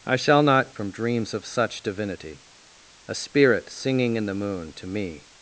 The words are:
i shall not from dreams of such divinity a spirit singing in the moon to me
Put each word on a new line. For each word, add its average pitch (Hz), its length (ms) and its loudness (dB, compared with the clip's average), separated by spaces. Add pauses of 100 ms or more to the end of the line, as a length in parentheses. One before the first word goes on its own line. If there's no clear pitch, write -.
i 123 120 2
shall 147 260 6
not 135 320 4
from 101 200 -6
dreams 117 440 -2
of 104 100 -6
such - 380 -2
divinity 92 580 -6 (680)
a - 60 -8
spirit 127 560 2
singing 127 460 -2
in 107 100 -2
the 98 80 -4
moon 95 400 -6
to - 140 -14
me 92 400 -8 (140)